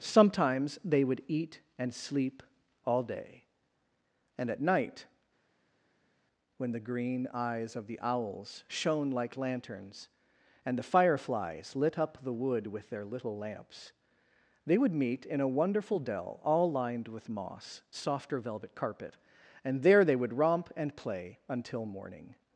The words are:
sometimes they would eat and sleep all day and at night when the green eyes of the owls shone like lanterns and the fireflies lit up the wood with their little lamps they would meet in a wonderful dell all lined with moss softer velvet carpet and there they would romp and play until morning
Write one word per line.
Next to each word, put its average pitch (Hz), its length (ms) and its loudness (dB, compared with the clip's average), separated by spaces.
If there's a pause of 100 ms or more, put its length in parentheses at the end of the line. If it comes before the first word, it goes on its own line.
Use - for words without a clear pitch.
sometimes 147 800 6
they 147 200 4
would 127 240 2
eat 160 340 -4 (160)
and 123 160 -4
sleep - 480 -4 (460)
all 123 160 2
day - 400 -10 (920)
and 123 140 -4
at 107 100 -4
night 156 460 0 (1500)
when 123 140 -4
the 117 80 -4
green 123 560 -4
eyes 117 400 -4
of 113 100 -8
the 113 160 -10
owls 107 680 -4
shone 151 440 -2
like 123 260 -4
lanterns 120 720 -8 (560)
and 127 120 0
the 120 120 -6
fireflies 123 880 2
lit 151 240 0
up 156 240 -2
the 131 100 -4
wood 117 360 -2
with 101 200 -10
their 104 160 -6
little 110 320 -6
lamps - 560 -12 (720)
they 175 140 4
would 247 160 4
meet 131 320 0
in 143 120 -2
a 139 80 2
wonderful 185 520 0
dell 101 440 -4
all 165 280 4
lined 120 380 -2
with 110 200 -12
moss 95 600 -10
softer 143 480 -4
velvet 107 340 -8
carpet 104 440 -6 (460)
and 135 200 -2
there 196 200 10
they 151 120 6
would 123 240 0
romp 170 360 2
and 147 220 -6
play 92 400 -8 (100)
until 120 380 -6
morning 95 520 -12 (180)